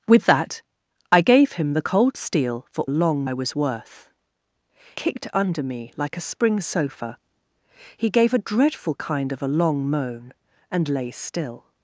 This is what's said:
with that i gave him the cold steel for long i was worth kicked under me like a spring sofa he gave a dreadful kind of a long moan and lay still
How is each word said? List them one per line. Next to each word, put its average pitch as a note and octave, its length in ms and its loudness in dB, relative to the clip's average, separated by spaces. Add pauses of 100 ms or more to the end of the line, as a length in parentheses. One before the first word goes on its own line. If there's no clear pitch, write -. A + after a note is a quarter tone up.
with A3 180 6
that D3 360 2 (500)
i F3+ 100 8
gave C4 320 6
him D3 200 -2
the D3+ 80 2
cold A#3 360 2
steel B2 540 -2
for - 160 -4
long C#3+ 420 0
i C3 100 -4
was B2+ 220 -6
worth C3 520 -6 (880)
kicked - 380 -6
under F#3+ 300 0
me B2 340 -8
like D3 200 -4
a F3 40 -8
spring G#3+ 400 -2
sofa C#3 580 -6 (760)
he A3+ 120 -2
gave A#3 240 2
a B3 60 2
dreadful G#3 560 0
kind C#3 380 -4
of C3 100 -6
a C#3 40 -4
long C#3+ 420 0
moan B2+ 440 -4 (380)
and E3+ 180 0
lay C3 220 -4
still C3 540 -8 (180)